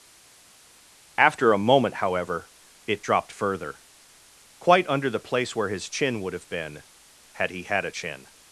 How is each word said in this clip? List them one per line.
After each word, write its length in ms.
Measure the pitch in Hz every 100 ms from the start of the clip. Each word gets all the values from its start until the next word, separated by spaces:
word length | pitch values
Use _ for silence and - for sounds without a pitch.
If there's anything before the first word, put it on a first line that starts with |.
| - - - - - - - - - - - -
After 360 | 143 - 123
a 60 | 101
moment, 360 | 107 135 107
however, 560 | - 101 90 87 85 - - - - -
it 160 | 101
dropped 320 | - 101 -
further, 500 | - 101 95 76 - - - - - - - - -
quite 260 | - 180 175
under 240 | 139 135
the 80 | 110
place 380 | - 127 123 113
where 120 | 98
his 200 | 98 -
chin 320 | - 143 113
would 120 | 95
have 160 | - -
been, 360 | 87 78 73 - - - - -
had 180 | - 92
he 120 | 90
had 220 | - 101
a 60 | 85
chin. 400 | - 82 67 65 - -